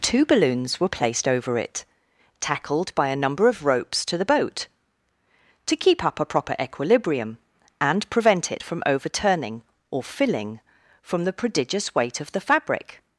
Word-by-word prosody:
Two 260 +6 +4
balloons 125 - +3
were 180 +2 +2
placed 120 -5 0
over 125 -2 0
it, - - -5 0.5
tackled 155 +6 -2
by 155 -3 +2
a 135 - -1
number 140 - +2
of 225 -11 +1
ropes 130 -4 +1
to 175 - -1
the 195 - -1
boat, 295 - +1 1.0
to 320 - +3
keep 360 +2 +3
up - - -1
a - - +1
proper - - -2
equilibrium, 145 - 0 0.4
and 145 +9 +1
prevent 220 -8 +3
it - - -6
from 170 0 -7
overturning, 145 - 0 0.3
or 135 - -3
filling, 110 - -2 0.4
from 180 0 -3
the 190 - -1
prodigious 205 -3 -2
weight 120 +4 0
of 150 - -10
the 195 - -2
fabric. 300 +6 0
160 Hz, 160 wpm, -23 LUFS, -, 1.0 s, Two